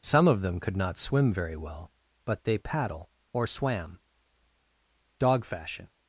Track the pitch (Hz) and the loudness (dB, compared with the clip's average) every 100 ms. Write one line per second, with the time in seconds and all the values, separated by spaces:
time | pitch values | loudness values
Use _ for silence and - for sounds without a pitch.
0 | - 147 175 110 95 90 - 95 92 - | 4 6 6 4 0 -2 -2 -2 -2 -4
1 | - 139 135 92 82 78 78 73 85 _ | 0 2 2 2 -4 -6 -10 -12 -16 _
2 | _ _ - 107 - 110 - 156 117 80 | _ _ -6 -4 -2 -2 -2 -4 -4 -6
3 | - _ _ 120 113 - 139 107 80 87 | -14 _ _ -4 -2 -2 -2 -2 -6 -14
4 | _ _ _ _ _ _ _ _ _ _ | _ _ _ _ _ _ _ _ _ _
5 | _ _ 127 131 107 87 80 - 92 _ | _ _ 2 2 -2 -10 -10 -12 -14 _